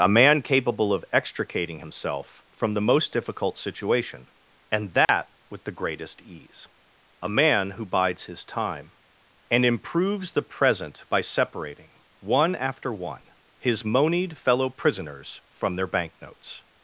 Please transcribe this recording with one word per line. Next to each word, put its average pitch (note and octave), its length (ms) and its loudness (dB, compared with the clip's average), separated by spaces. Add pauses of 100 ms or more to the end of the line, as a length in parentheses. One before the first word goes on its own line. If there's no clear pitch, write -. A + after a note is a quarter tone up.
A F2 60 4
man C3 340 6
capable A2+ 520 0
of F2 200 -2
extricating F2 680 -2
himself D2+ 760 -8
from G#2+ 200 -2
the G#2 140 0
most D3 240 4
difficult - 460 -4
situation; G2+ 720 -2 (420)
and G#2 220 -2
that B2+ 340 4 (220)
with G2+ 160 -12
the F#2+ 100 -6
greatest D#2+ 460 -6
ease. - 480 -18 (520)
A F2+ 60 -6
man G#2+ 440 2
who G2+ 120 -10
bides F#2 400 0
his F2 220 -12
time; E2+ 480 -6 (580)
and B2 140 4
improves F3+ 680 0
the D3 100 0
present G2 680 0
by G2+ 100 2
separating, E2 680 -4 (320)
one C#3+ 340 2
after B2+ 380 -4
one, F2 300 -8 (340)
his A2+ 260 0
monied D#3+ 540 2
fellow B2+ 320 2
prisoners D#2+ 720 -4 (100)
from F#2 240 -2
their F#2+ 120 -2
banknotes. - 760 -8 (200)